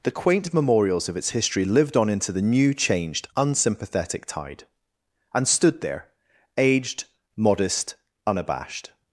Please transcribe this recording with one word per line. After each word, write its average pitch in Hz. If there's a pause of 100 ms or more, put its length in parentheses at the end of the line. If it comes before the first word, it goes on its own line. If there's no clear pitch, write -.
The 131
quaint 180
memorials 107
of 87
its -
history 107
lived 135
on 110
into 101
the 95
new, 131
changed, 87 (100)
unsympathetic 110
tide, 71 (680)
and 127
stood 160
there, 71 (500)
aged, 135 (320)
modest, 101 (300)
unabashed. 78 (200)